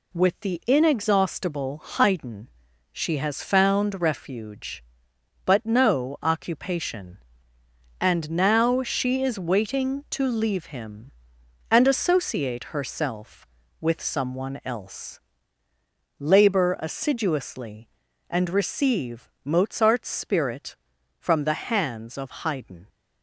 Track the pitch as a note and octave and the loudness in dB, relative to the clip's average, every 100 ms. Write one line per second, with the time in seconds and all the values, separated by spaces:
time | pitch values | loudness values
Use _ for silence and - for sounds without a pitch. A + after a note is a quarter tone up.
0 | _ E3+ F#3 - G3 F3+ - C#4+ D#4+ B3 | _ 0 0 0 -6 -4 2 4 4 2
1 | - G3+ F#3+ - F3+ C#3+ C3+ D3+ - - | 2 2 2 -2 -4 -2 -4 -6 -10 2
2 | G#3 F#3+ B2 G#2 A#2 _ _ _ _ - | 2 2 -4 -10 -12 _ _ _ _ -8
3 | - D3+ D3 - - F#3+ G3 G3+ G#3 F#3+ | -4 -2 -4 -6 0 4 4 2 0 0
4 | E3+ C#3+ - B2 G#2+ G#2 - - - _ | 0 -2 -8 -10 -10 -10 -12 -14 -18 _
5 | _ _ _ _ - G3 A3 A#3 B3+ C#3+ | _ _ _ _ 2 2 4 2 4 2
6 | B2+ C#3 D#3+ D#3+ - D#3 - F3 - G#2+ | -2 -2 0 0 -4 -8 -4 -4 -4 -8
7 | F#2 F#2+ _ _ _ _ _ _ _ - | -12 -16 _ _ _ _ _ _ _ -2
8 | F3+ E3+ D3+ E3 G3 A3 A#3+ B3+ B3 - | 0 2 0 0 2 4 2 0 -2 -2
9 | B3 C4 C4 G#3+ E3+ F#3+ A3 C4+ C4 C#4 | -2 0 0 -2 0 0 0 -2 -2 -4
10 | - - C4+ A3+ A3 F#3+ - C3 A2 G#2 | -6 -4 -2 0 0 -2 -4 -10 -10 -12
11 | B2+ - - _ _ _ _ A#3 B3+ C4+ | -16 -20 -20 _ _ _ _ 6 6 4
12 | - F4+ - F#3+ C3+ B2 - D3+ C3+ - | 2 2 2 -2 -2 -4 -4 -4 -4 -2
13 | D3 A2 A#2 - _ _ _ _ D#3+ D#3+ | -2 -4 -14 -20 _ _ _ _ 0 0
14 | - D3+ B2+ C3 C3 C3+ B2+ A#2 G2 - | -2 -2 -2 -4 -6 -6 -6 -6 -8 -16
15 | - - _ _ _ _ _ _ _ _ | -16 -20 _ _ _ _ _ _ _ _
16 | _ _ C#3+ G3 G3+ F#3+ F3+ - - - | _ _ 4 6 6 4 0 0 -6 -4
17 | - B3 G3+ D3+ - C3 A2+ G#2+ A#2 _ | -2 0 0 -2 -4 -10 -10 -12 -18 _
18 | _ _ _ F3+ F3+ F#3+ F#3+ - C4+ A3 | _ _ _ -2 0 0 -2 -2 0 0
19 | B2 A#2 _ _ C#3 E3+ G3+ - A3 A#3+ | -2 -8 _ _ 0 2 2 2 2 2
20 | - - - F3+ C3+ B2 - - _ _ | -2 -10 -2 0 0 -4 -12 -18 _ _
21 | _ _ - D#3 C#3+ D#3 - A3 D3 A2+ | _ _ 0 2 2 -2 -2 -2 -2 -4
22 | A2+ C#3 C3+ - E3 C#3 - F2 G2 _ | -10 -10 -10 -6 -4 -4 -10 -18 -18 _
23 | _ _ | _ _